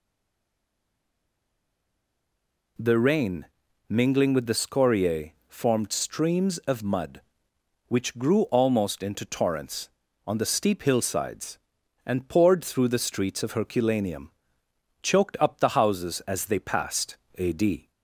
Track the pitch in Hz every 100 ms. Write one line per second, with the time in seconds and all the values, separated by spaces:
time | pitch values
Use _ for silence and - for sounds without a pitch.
0 | _ _ _ _ _ _ _ _ _ _
1 | _ _ _ _ _ _ _ _ _ _
2 | _ _ _ _ _ _ _ - 117 117
3 | 127 156 107 87 - _ _ _ _ 107
4 | 127 135 139 131 117 110 - 139 131 107
5 | 90 80 76 _ _ - 120 110 104 -
6 | - - 160 175 190 170 - 123 101 95
7 | 73 69 _ _ _ _ _ _ _ 120
8 | - 120 131 202 - 123 131 120 101 -
9 | 98 101 107 - 98 78 69 - - _
10 | _ _ - 107 107 - 202 208 139 127
11 | - - 65 55 - - _ _ _ _
12 | - 131 131 175 175 185 - - 123 120
13 | - - 95 - 113 117 101 123 113 110
14 | 95 73 73 _ _ _ _ _ _ _
15 | - 185 202 - 151 - 127 139 107 92
16 | 87 - - 95 - 98 - 90 76 -
17 | - - _ - 90 80 104 78 _ _